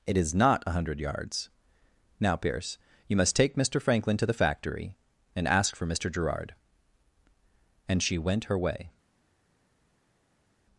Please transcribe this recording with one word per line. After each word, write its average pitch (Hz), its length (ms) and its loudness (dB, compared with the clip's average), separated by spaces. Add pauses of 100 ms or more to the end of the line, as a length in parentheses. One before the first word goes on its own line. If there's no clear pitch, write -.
It 98 100 2
is 80 160 2
not 113 320 4
a 92 60 -2
hundred 80 280 -2
yards. - 500 -6 (680)
Now, 98 160 2
Pierce, 71 420 -4 (300)
you 104 80 0
must 92 200 4
take 139 220 4
Mister 135 220 0
Franklin 110 380 2
to 113 80 0
the 113 80 0
factory, 82 640 -2 (400)
and 85 120 0
ask 92 280 2
for 87 100 -6
Mister 82 240 -2
Gerard." 80 460 -4 (1300)
And 92 140 2
she 90 160 -2
went 92 280 0
her 101 120 -2
way. 87 340 -4 (1900)